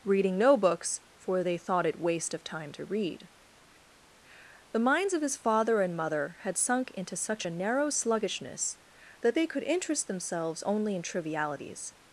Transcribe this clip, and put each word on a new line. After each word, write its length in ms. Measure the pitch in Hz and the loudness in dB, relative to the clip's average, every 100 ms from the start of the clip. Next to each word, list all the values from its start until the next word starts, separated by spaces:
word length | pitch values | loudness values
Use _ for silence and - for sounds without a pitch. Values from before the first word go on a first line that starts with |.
Reading 320 | 196 196 190 | 4 4 4
no 220 | 185 247 277 | 4 6 6
books, 420 | 190 170 - - - | 4 2 -4 -6 -10
for 280 | - - 185 | -10 -2 0
they 160 | 180 175 | 0 -2
thought 260 | - 180 | 0 2
it 140 | 165 - | 2 0
waste 340 | 170 165 - | 0 0 -2
of 100 | 160 | -6
time 280 | - 160 151 | -8 -10 -10
to 140 | - | -10
read, 440 | 143 208 180 - - - - - - - - - - - - - - - - | -4 -2 -2 -6 -16 -20 -20 -20 -20 -20 -20 -20 -20 -20 -20 -20 -20 -20 -4
the 60 | 226 | 0
minds 340 | 240 302 392 | 4 4 2
of 80 | 349 | 0
his 160 | 294 - | 0 0
father 460 | 233 220 226 226 | 2 2 4 4
and 120 | 185 | 2
mother 420 | 170 160 151 147 170 | 0 -2 0 -2 -6
had 160 | 196 180 | -4 -2
sunk 320 | - 254 254 | 2 0 0
into 260 | - 185 185 | -6 -8 -6
such 280 | - 214 | -4 -4
a 80 | 175 | -4
narrow 400 | 170 196 262 294 | -2 0 0 0
sluggishness 840 | - 226 220 196 - 127 - - - - - - - | 0 0 0 0 -4 -10 -6 -6 -6 -20 -20 -20 0
that 120 | 233 | 2
they 140 | 277 330 | 2 0
could 160 | 277 | -2
interest 440 | - 349 - 294 - | 0 0 0 -2 -2
themselves 560 | 190 - 170 165 160 - | -6 -4 -2 -2 -2 0
only 300 | 214 214 190 | 0 0 -2
in 60 | |
trivialities. 920 | 165 185 160 156 151 139 - - - - - | -4 -4 -2 -2 -2 -4 -10 -12 -14 -16 -20